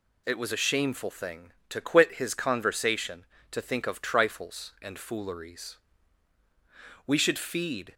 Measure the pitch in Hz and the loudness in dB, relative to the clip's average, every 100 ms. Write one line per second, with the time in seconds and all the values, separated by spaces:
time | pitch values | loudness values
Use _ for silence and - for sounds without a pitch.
0 | _ _ - 117 117 110 - 139 139 120 | _ _ -4 -4 -2 0 2 2 0 -2
1 | 101 - 92 82 85 - _ - - 170 | -8 -6 -8 -8 -16 -20 _ -8 6 8
2 | 160 - 120 - 135 120 107 - 113 110 | 8 4 -4 -2 0 2 0 2 0 0
3 | - 87 - - - - - 127 107 95 | -4 -10 -16 -20 -8 -6 -2 -2 -2 -4
4 | - 117 110 - 87 - - _ 101 92 | 2 4 4 0 -12 -10 -14 _ -12 -12
5 | - 113 98 87 82 87 - - _ _ | -6 -6 -4 -8 -10 -12 -14 -14 _ _
6 | _ _ _ _ _ _ _ - - - | _ _ _ _ _ _ _ -20 -20 -14
7 | - 147 - 151 - 170 170 110 87 | 0 2 2 0 -4 -4 -4 -6 -8